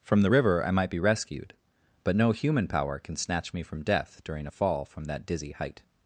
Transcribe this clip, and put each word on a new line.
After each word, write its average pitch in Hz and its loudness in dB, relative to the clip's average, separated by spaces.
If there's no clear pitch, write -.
From 104 4
the 98 4
river 107 4
I 87 0
might 95 2
be 90 -4
rescued; 82 0
but 92 2
no 113 6
human 131 0
power 71 -2
can - -10
snatch - -4
me 87 -6
from 78 -10
death - -2
during 76 -8
a 71 -8
fall 78 -2
from 78 -14
that 73 -8
dizzy 73 -6
height." 71 -10